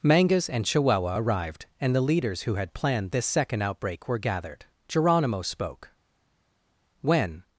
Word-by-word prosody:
Mangas 180 Hz, +4 st, +5 dB
and 115 Hz, -4 st, -2 dB
Chihuahua 110 Hz, -10 st, +2 dB
arrived, 95 Hz, -10 st, -3 dB
and 130 Hz, -1 st, +1 dB
the 130 Hz, -, +3 dB
leaders 130 Hz, -, 0 dB
who 115 Hz, -, -2 dB
had 95 Hz, -3 st, -5 dB
planned 120 Hz, -, -2 dB
this 125 Hz, -2 st, 0 dB
second 135 Hz, -9 st, 0 dB
outbreak 100 Hz, -2 st, -5 dB
were 125 Hz, -2 st, -1 dB
gathered. 100 Hz, -6 st, -5 dB, 0.2 s
Geronimo 160 Hz, -, +3 dB
spoke. 90 Hz, -, -6 dB, 1.1 s
"When 85 Hz, +1 st, +1 dB
115 Hz, 140 wpm, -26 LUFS, 95-145 Hz, 1.1 s, Mangas